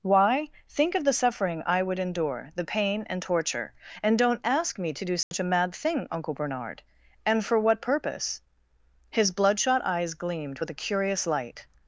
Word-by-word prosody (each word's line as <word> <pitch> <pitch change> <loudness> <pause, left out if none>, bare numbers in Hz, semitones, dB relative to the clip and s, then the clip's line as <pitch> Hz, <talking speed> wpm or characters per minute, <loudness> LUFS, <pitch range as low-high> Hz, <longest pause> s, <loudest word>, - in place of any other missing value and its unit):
Why, 205 +10 +5 0.2
think 315 +6 +1
of 375 - +1
the 280 -1 +4
suffering 205 -10 +1
I 180 +2 +2
would 185 0 -2
endure 165 -8 -3
the 175 -1 -3
pain 210 +2 0
and 185 0 -4
torture, 170 -3 -1 0.3
and 215 +1 +4
don't 240 0 +3
ask 275 - +1
me 165 -4 -2
to 150 - -7
do 180 -1 -1
such 170 +1 -2
a 180 -1 -1
mad 180 0 +2
thing, 315 -3 -2
Uncle 160 -1 -4
Bernard! 135 -5 -6 0.4
And 220 -1 +2
for 230 +1 +3
what 220 0 +3
purpose?" 250 - -1 0.7
His 215 -3 +4
bloodshot 205 +7 +3
eyes 175 -3 -1
gleamed 155 -5 -6
with 165 0 -4
a 155 - -12
curious 195 -3 0
light. 145 -7 -3
185 Hz, 180 wpm, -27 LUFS, 170-225 Hz, 0.7 s, Why